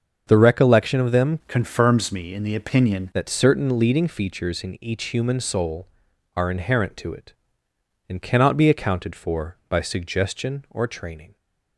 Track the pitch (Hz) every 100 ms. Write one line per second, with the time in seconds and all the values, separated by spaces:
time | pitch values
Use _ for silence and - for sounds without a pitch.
0 | _ _ - 107 117 - 131 113 - 135
1 | 123 123 135 160 - 123 113 - 120 120
2 | - 98 87 98 104 107 - 131 123 95
3 | 92 95 - - 127 139 139 120 117 139
4 | 170 - 95 - 87 85 92 - 117 113
5 | - 120 120 127 - 98 82 80 - _
6 | _ _ _ - 90 92 87 127 95 -
7 | 87 - - _ _ _ _ _ _ _
8 | _ 92 - 123 139 139 156 147 - 90
9 | 87 - 92 82 80 - _ 87 - 95
10 | 87 92 95 - 131 139 _ - 120 -
11 | 85 82 82 _ _ _ _